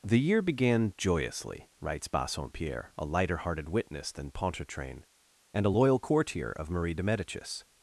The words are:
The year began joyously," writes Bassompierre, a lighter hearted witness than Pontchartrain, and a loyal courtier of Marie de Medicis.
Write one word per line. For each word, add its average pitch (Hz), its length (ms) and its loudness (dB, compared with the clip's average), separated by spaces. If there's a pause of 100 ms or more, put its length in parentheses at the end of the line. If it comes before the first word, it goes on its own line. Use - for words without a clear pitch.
The 113 160 6
year 190 220 4
began 120 560 4
joyously," 69 720 -2 (100)
writes 76 280 -6
Bassompierre, 67 920 -4
a 78 80 -4
lighter 87 320 0
hearted 78 320 -4
witness 80 420 -4
than 71 200 -8
Pontchartrain, 67 760 -6 (480)
and 101 100 0
a 98 120 4
loyal 131 260 6
courtier 110 540 0
of 78 180 -8
Marie 85 240 0
de 87 80 -4
Medicis. - 640 -4 (180)